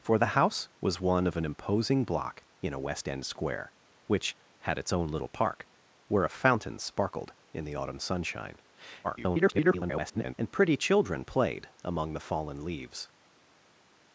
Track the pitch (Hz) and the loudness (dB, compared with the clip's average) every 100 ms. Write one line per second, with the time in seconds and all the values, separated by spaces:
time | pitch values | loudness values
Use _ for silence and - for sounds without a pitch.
0 | - 113 113 139 180 - - _ 95 87 | 4 4 6 6 4 2 -10 _ -2 2
1 | 92 90 90 85 78 73 - 104 113 135 | 4 4 4 2 -2 -4 0 0 2 0
2 | 123 80 65 - _ _ 80 67 69 69 | 2 -2 -2 -10 _ _ -6 -4 -4 -4
3 | - 67 67 - 76 53 - _ _ _ | -4 -6 -8 -4 -4 -4 -8 _ _ _
4 | - 101 - - _ _ - 76 - 90 | 0 0 0 -8 _ _ -4 -2 0 0
5 | 82 78 64 - 110 - - _ _ _ | 0 -2 -6 -2 -2 -2 -14 _ _ _
6 | _ 101 82 - - - - - - - | _ 2 2 4 4 4 0 -8 -6 -2
7 | 98 - - - _ - 76 71 67 67 | -2 -4 -10 -16 _ -8 -6 -6 -6 -8
8 | - 92 85 - 50 - _ _ - - | -4 -4 -4 -8 -12 -14 _ _ -20 -6
9 | - - - 165 175 - 165 185 175 - | -6 -2 0 4 4 4 2 2 0 -2
10 | 151 - 127 127 113 - 190 143 - 202 | -2 -4 -4 -4 -4 2 2 2 4 2
11 | 101 71 65 131 104 52 - - - 85 | 2 -4 -2 0 0 -2 -12 -10 -4 -2
12 | 78 76 - 80 76 71 78 170 - - | -2 -6 -4 -4 -4 -8 -6 -8 -10 -14
13 | - _ _ _ _ _ _ _ _ _ | -16 _ _ _ _ _ _ _ _ _
14 | _ | _